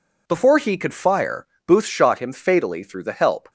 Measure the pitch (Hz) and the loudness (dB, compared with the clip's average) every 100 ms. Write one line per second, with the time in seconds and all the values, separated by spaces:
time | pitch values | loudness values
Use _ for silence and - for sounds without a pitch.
0 | _ _ _ 170 254 302 220 185 151 - | _ _ _ 0 2 2 0 -4 -6 -2
1 | 185 190 78 62 _ _ - 190 220 - | -2 -2 -4 -8 _ _ 2 2 2 2
2 | 135 101 123 135 - 180 110 85 98 95 | 2 2 -6 -6 0 0 0 -8 -10 -10
3 | 98 - 151 78 _ | -10 -2 -2 -2 _